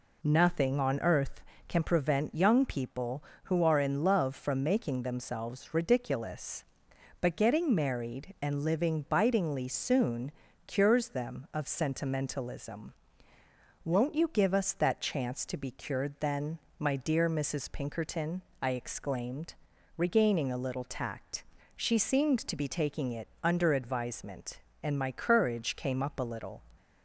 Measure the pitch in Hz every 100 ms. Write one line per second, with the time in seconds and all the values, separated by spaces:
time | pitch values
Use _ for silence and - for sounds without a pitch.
0 | _ _ 151 156 175 - 131 139 135 139
1 | 170 156 135 - - - - 170 - 170
2 | 139 139 151 151 190 240 269 - 127 -
3 | 120 135 - - - 180 165 147 139 139
4 | 170 196 135 139 - 135 143 214 - 127
5 | 123 123 - 117 117 127 - 160 170 240
6 | - 120 104 90 - - - _ _ -
7 | - - 180 - 214 302 339 190 139 123
8 | 117 123 - - 147 143 151 160 170 156
9 | 139 156 233 233 165 139 127 - - 262
10 | 160 117 131 - - _ - - 202 240
11 | - 131 123 123 135 151 147 - 147 135
12 | 139 135 135 - 123 123 - 107 110 -
13 | _ _ - - _ _ _ _ 160 180
14 | 285 311 320 - 190 196 - - 143 -
15 | - 147 123 131 - 147 135 - - 131
16 | 143 143 147 143 147 160 _ _ 147 139
17 | 139 160 165 160 147 143 - - 143 -
18 | 156 170 151 180 - - 135 127 - -
19 | 143 127 123 131 165 - - _ _ -
20 | 175 220 214 185 139 123 127 123 127 -
21 | 120 - _ - - - - - - 226
22 | - 262 302 254 - 139 143 - 151 -
23 | 131 117 208 - 170 175 170 139 120 127
24 | 120 - 107 95 - - _ _ 147 143
25 | 131 - - 233 139 117 117 - 139 131
26 | 135 - 120 113 - 110 - - _ _